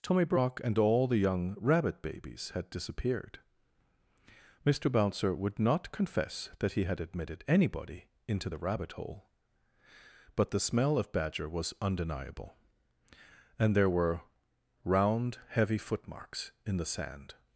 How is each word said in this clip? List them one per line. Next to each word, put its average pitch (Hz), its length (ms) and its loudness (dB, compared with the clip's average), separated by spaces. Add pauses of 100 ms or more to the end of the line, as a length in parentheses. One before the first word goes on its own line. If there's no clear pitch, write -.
Tommy 180 200 2
Brock 131 400 2
and 110 160 2
all 113 280 6
the 123 120 4
young 92 400 2
rabbit 143 420 2
babies - 500 -10
had 85 200 -6
disappeared! - 680 -6 (1300)
Mister 143 240 2
Bouncer 101 460 2
would 98 240 -2
not 120 320 2
confess - 680 -2
that 101 140 0
he 98 140 0
had 85 140 -2
admitted 80 480 -8
anybody 87 580 0 (220)
into 98 220 -2
the 82 100 -6
rabbit 87 360 -4
hole. - 340 -12 (1120)
But - 160 2
the 101 80 0
smell 135 400 2
of - 140 -4
badger 78 360 -2
was 82 320 -4
undeniable; 82 760 -4 (1000)
and 110 180 4
there 98 140 6
were 85 320 2 (640)
round 107 540 2 (100)
heavy 110 300 2
footmarks - 720 -8 (120)
in 98 140 -2
the 85 80 -2
sand. 69 480 -8 (240)